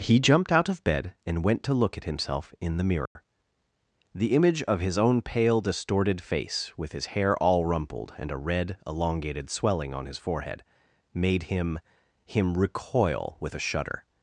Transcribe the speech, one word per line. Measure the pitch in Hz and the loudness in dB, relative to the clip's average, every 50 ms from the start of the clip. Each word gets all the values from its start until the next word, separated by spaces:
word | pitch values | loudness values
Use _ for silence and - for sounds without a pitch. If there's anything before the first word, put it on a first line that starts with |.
He | 101 - 117 123 | 6 6 4 6
jumped | 135 139 139 170 185 - | 8 6 4 4 4 4
out | 170 160 170 | 2 2 2
of | - 190 - _ | 2 -4 -2 _
bed | - 78 69 - 92 - _ _ | 0 0 0 -2 -6 -12 _ _
and | 85 85 82 82 | -4 -2 0 2
went | 101 117 - | 2 2 2
to | - - 139 | 0 -2 2
look | 123 117 95 - | 2 2 0 0
at | - - | -4 -6
himself | 85 76 73 - - 69 69 - - - _ | -6 -6 -4 -4 -4 -4 -4 -6 -8 -12 _
in | 90 85 82 | -4 -2 -2
the | 85 92 | 0 0
mirror. | 95 90 78 67 - _ - _ _ _ _ _ _ _ _ _ _ _ _ _ _ _ _ _ _ _ | 0 0 0 -2 -6 _ -18 _ _ _ _ _ _ _ _ _ _ _ _ _ _ _ _ _ _ _
The | 92 107 - 117 | -2 0 2 4
image | 147 175 175 165 156 139 | 6 6 4 4 2 0
of | - 107 87 | 0 0 0
his | 87 95 85 | 0 0 2
own | 101 107 120 127 120 | 4 4 4 4 2
pale, | - - - 117 113 117 113 113 | 0 -2 0 2 2 4 2 2
distorted | 95 101 87 - - - 101 98 98 101 95 87 | 0 0 -4 -4 -4 0 0 2 2 2 0 -2
face, | - - 90 73 58 - - - - - - | -2 -4 -4 -4 -2 -4 -6 -8 -8 -8 -8
with | - 82 78 | -10 -10 -8
his | - 71 - - - | -6 -10 -10 -6 -4
hair | 104 98 98 98 | 0 2 2 2
all | - - 90 92 87 82 | 2 2 2 4 4 2
rumpled | 82 85 82 76 - - 58 53 - - | 2 0 0 -2 -4 -8 -10 -10 -12 -10
and | - - 73 | -10 -8 -8
a | 69 | -8
red, | 67 71 80 87 90 90 87 92 _ _ | -6 -4 -2 -2 -2 -2 -4 -8 _ _
elongated | - 78 80 85 85 82 82 76 76 71 71 69 67 | -8 -4 -2 0 0 0 -2 -4 -4 -6 -6 -8 -8
swelling | - - - 110 98 82 73 67 67 | -6 -2 0 0 0 0 -2 -4 -6
on | 67 67 | -8 -8
his | 69 65 | -10 -12
forehead, | - - 92 82 73 69 69 - 55 - _ _ _ _ _ _ _ _ _ _ | -8 -6 -4 -4 -4 -4 -8 -10 -12 -14 _ _ _ _ _ _ _ _ _ _
made | 87 90 92 95 92 82 | 0 2 2 2 0 0
him | - 98 90 85 85 80 80 _ _ _ _ _ _ _ _ _ | -2 -2 -2 0 -2 -4 -6 _ _ _ _ _ _ _ _ _
him | - - 107 95 90 87 | -2 0 0 2 2 2
recoil | 90 98 95 _ - - - - 127 104 85 69 50 50 - - _ | 2 0 0 _ -8 -10 -2 0 2 2 2 2 -2 -6 -8 -8 _
with | 73 76 - | -8 -8 -6
a | 73 | -6
shudder. | - - - 78 67 - - - _ _ _ _ | -6 -4 -4 -4 -4 -4 -8 -12 _ _ _ _